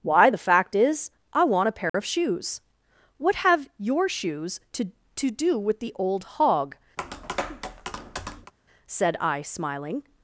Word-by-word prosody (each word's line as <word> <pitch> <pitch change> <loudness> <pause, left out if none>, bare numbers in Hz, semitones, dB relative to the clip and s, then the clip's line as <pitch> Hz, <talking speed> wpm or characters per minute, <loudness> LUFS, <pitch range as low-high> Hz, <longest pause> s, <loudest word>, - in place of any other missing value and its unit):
"Why, - - +8
the - - -2
fact 180 +2 +4
is, 280 +9 +3 0.2
I - - +6
want 190 - +3
a 220 - -1
pair 175 -2 -2
of 200 - -4
shoes." 345 +1 -2 0.6
"What 370 +8 +2
have 345 -7 +4
your 265 - 0
shoes 170 - -5
to 200 -7 -5 0.2
to 275 -1 0
do 300 +3 0
with 215 +1 -1
the 235 -1 -7
old 190 0 -2
hog?" 190 - +1 2.1
said - - 0
I, 140 - 0
smiling. 150 - -6
215 Hz, 140 wpm, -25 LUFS, 180-300 Hz, 2.1 s, Why